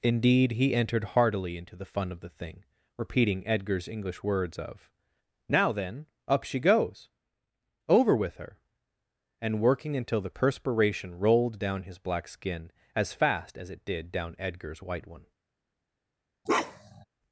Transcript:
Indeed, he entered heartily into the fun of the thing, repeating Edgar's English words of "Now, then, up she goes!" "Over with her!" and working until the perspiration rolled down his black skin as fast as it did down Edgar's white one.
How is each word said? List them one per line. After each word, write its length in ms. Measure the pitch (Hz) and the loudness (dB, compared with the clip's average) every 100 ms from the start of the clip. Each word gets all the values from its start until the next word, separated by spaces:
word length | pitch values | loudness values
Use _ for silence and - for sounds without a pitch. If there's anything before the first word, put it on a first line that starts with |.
Indeed, 500 | 120 120 123 127 127 | 2 4 6 6 4
he 200 | 113 135 | 2 2
entered 420 | 120 113 117 104 | 2 0 -2 2
heartily 420 | 123 120 101 90 87 | 2 4 0 -4 -8
into 180 | 87 | -10
the 100 | 90 | -12
fun 260 | 92 101 92 | -6 -4 -4
of 100 | 85 | -6
the 80 | 90 | -12
thing, 360 | _ 82 82 _ _ _ - | _ -12 -12 _ _ _ -10
repeating 480 | 117 127 113 92 | -2 2 2 0
Edgar's 420 | 107 110 101 92 98 | -2 -2 0 -4 -4
English 360 | 110 95 87 | -8 -8 -6
words 340 | 101 98 90 - | -2 -2 -2 -6
of 340 | - - _ _ _ _ _ _ - | -10 -12 _ _ _ _ _ _ -2
"Now, 240 | 147 185 | 0 2
then, 360 | 104 92 120 156 _ - | 0 -4 -8 -14 _ 0
up 160 | 135 | 0
she 160 | - 131 | 0 0
goes!" 500 | 151 220 113 - _ _ _ _ _ _ _ _ - | 4 4 2 -6 _ _ _ _ _ _ _ _ 4
"Over 280 | 202 240 | 4 6
with 220 | 123 92 - | 2 0 -4
her!" 200 | 90 - _ _ _ _ _ _ _ _ | -16 -16 _ _ _ _ _ _ _ _
and 220 | 113 107 | -4 2
working 340 | 113 135 151 | 2 2 -2
until 260 | 143 123 110 | -6 -2 -2
the 140 | 92 | -2
perspiration 840 | - 131 - 135 113 104 101 92 87 | 0 0 0 -2 4 2 2 -10 0
rolled 400 | 104 117 120 107 | 4 4 4 -2
down 240 | 101 98 | -4 -4
his 160 | 95 87 | -6 -10
black 280 | 92 87 - | -4 -4 -4
skin 440 | - 95 85 80 _ _ | -8 -6 -6 -10 _ _
as 180 | 110 104 | -2 -2
fast 460 | - 151 95 - - | 0 0 0 -6 -14
as 100 | 90 | -12
it 160 | 92 | -10
did 260 | - 85 82 | -4 -4 -4
down 240 | 90 85 - | -6 -6 -6
Edgar's 420 | 92 90 78 78 | -8 -6 -12 -10
white 260 | 90 87 82 | -8 -8 -8
one. 200 | 82 _ _ _ _ _ _ _ _ _ _ _ _ - 1047 - - - - - _ _ | -20 _ _ _ _ _ _ _ _ _ _ _ _ 0 0 0 -14 -20 -20 -20 _ _